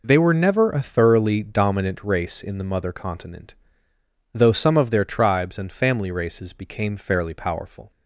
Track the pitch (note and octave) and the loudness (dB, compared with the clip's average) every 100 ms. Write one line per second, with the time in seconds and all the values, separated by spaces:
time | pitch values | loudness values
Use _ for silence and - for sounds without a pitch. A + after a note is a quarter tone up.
0 | A2+ C#3+ E3+ E3 F#3 G3+ A3 C#3+ - - | 4 4 4 4 2 2 0 0 -2 4
1 | A2+ A2+ G#2+ G#2+ G#2 G#2 G2+ G2 F#2+ F#2 | 6 6 4 -2 -2 0 2 2 -2 -6
2 | G#2 F#2 F2 - - G2 F#2+ F#2+ F2+ - | -2 -2 -2 -10 -10 -8 -4 -4 -6 -8
3 | F#2+ E2+ F2 E2+ F#2 _ _ _ _ _ | -10 -10 -14 -18 -20 _ _ _ _ _
4 | _ _ _ A2+ A#2 A2 D#3 D#3 B2 A2 | _ _ _ 4 4 4 2 2 2 0
5 | G2 - A2 F#2 F2+ F#2+ F#2+ - C3 A#2+ | -2 0 2 2 -4 -8 -12 -2 -2 0
6 | F#2+ F2+ E2+ - F2+ - F#2 - G#2+ G#2 | -4 -4 -6 -8 -16 -14 -14 -6 -6 -6
7 | - F2+ E2 E2 F2+ E2 - - G#2 _ | -2 -2 -2 -6 -6 -6 -10 -18 -20 _